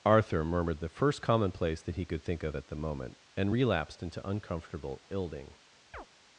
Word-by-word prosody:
Arthur 105 -6 +7
murmured 85 -1 +1
the 80 - -4
first 140 +1 +3
commonplace 95 -8 +3
that 90 - -5
he 90 - -2
could 80 -2 -4
think 85 -3 -2
of 75 -2 -3
at 70 +1 -6
the 80 - -7
moment, 75 -5 -5 0.2
and 100 +2 +2
relapsed 110 - +3
into - - -7
uncomfortable 90 -9 -5
ilding. 95 -5 -5
85 Hz, 170 wpm, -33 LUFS, 80-100 Hz, 0.2 s, Arthur